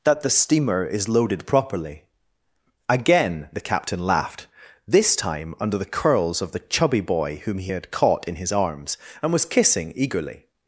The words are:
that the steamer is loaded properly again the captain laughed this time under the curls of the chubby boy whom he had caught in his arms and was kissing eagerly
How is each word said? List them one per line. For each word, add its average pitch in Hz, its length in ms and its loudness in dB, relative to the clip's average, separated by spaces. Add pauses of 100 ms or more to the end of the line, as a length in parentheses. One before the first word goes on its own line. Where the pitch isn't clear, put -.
that 147 180 2
the 135 80 -2
steamer 120 560 2
is 98 220 -4
loaded 113 380 0
properly 87 600 -2 (840)
again 123 640 2
the - 80 -6
captain - 380 -4
laughed 87 480 0 (400)
this 190 280 4
time 80 440 -6
under 104 180 -2
the 95 80 -4
curls 95 560 0
of 90 100 -6
the - 80 -6
chubby 131 420 0
boy 76 440 -2
whom 98 140 -4
he 95 120 -6
had 92 200 -6
caught - 360 2
in 82 100 -6
his 90 160 -6
arms 80 440 -4 (240)
and 160 120 0
was 180 120 0
kissing 87 500 0
eagerly 82 520 -4 (200)